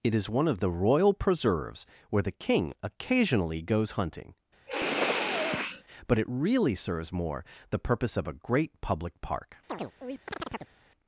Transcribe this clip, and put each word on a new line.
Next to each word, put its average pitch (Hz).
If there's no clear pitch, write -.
It 110
is 104
one 131
of 117
the 95
royal 131
preserves 90
where 101
the 92
king 98
occasionally 104
goes 107
hunting, -
but 113
it -
really 151
serves 82
more 80
the 104
purpose -
of 78
a 76
great 127
public 85
park. -